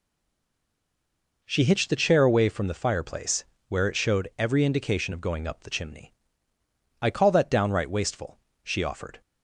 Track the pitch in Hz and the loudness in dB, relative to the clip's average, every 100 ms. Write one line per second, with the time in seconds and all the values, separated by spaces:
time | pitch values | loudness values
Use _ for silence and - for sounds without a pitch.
0 | _ _ _ _ _ _ _ _ _ _ | _ _ _ _ _ _ _ _ _ _
1 | _ _ _ _ _ - 127 196 - 147 | _ _ _ _ _ 0 2 2 0 -2
2 | - 165 131 117 110 - 98 82 123 95 | 2 4 6 4 2 0 -4 -2 -2 -2
3 | - - - - - _ _ 92 98 - | -4 -8 -6 -6 -8 _ _ 0 0 0
4 | - 98 90 - 117 139 143 139 - 95 | 0 0 -2 -4 0 2 2 0 -2 -2
5 | - 87 92 80 80 - - - 80 73 | -2 -6 -4 -4 -6 -10 -10 -8 -8 -14
6 | - _ _ _ _ _ _ _ _ _ | -20 _ _ _ _ _ _ _ _ _
7 | 117 - 196 175 139 117 104 95 73 104 | -4 2 4 4 2 2 2 0 -2 -2
8 | 98 - - - _ _ - - 80 - | -4 -6 -16 -18 _ _ -8 -4 -4 -6
9 | - - _ _ | -14 -16 _ _